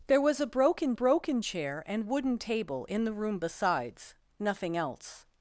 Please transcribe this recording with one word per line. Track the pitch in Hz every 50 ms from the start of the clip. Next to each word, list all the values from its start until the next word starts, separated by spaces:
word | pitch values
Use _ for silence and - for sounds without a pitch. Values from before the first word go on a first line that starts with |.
| -
There | - 277 285
was | 277 294 294 -
a | 294
broken | 233 - 254 262 311 349 - 330 269
broken | 240 - 247 254 285 339 - - 277 240
chair | 208 - - 175 147 139 143 156 -
and | - 196 220 214
wooden | 202 262 285 262 269 247 226
table | - 214 226 226 208 156 139 131 -
in | - 190 214 226
the | 220 214
room | 208 214 214 208
besides; | 180 165 165 - - 208 185 170 139 120 120 - - - - - _ _ _ _ _
nothing | 208 208 196 - 196 170 170
else. | 170 160 135 120 - - - - - - _ _ _